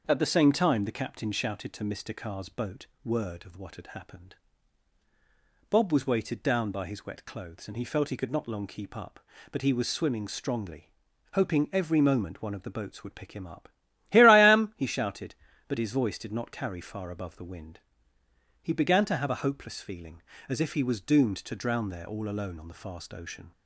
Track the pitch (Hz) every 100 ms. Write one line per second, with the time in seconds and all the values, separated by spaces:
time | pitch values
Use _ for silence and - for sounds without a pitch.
0 | - 135 151 175 147 139 180 117 101 -
1 | 131 - 107 101 113 101 113 - 104 104
2 | - 107 113 98 95 - 104 95 - _
3 | 120 113 98 85 95 90 90 - 87 95
4 | - 87 90 - _ _ _ _ _ _
5 | _ _ _ _ _ _ _ 214 202 147
6 | 135 117 - 110 139 120 107 98 90 104
7 | - - - 113 90 82 - 117 120 151
8 | 143 127 117 147 117 107 98 - 101 113
9 | 92 - _ - - 131 135 120 120 -
10 | 156 117 101 - - 120 95 78 _ _
11 | _ _ _ - 190 151 147 190 160 160
12 | 143 135 87 - 107 101 110 107 101 -
13 | 98 - - 104 90 - - _ _ _
14 | _ 214 233 214 208 220 214 _ 127 -
15 | 107 - 92 - - _ _ 127 110 127
16 | 120 - 107 110 117 - 127 90 - 104
17 | 90 87 90 - 90 90 80 85 _ _
18 | _ _ _ _ _ _ - 151 151 180
19 | 208 151 139 - 139 139 - - - 87
20 | 82 82 _ - - 127 156 156 127 110
21 | - 147 117 95 - 104 123 117 104 87
22 | 85 107 107 104 101 82 82 - 104 87
23 | - 95 85 - 85 _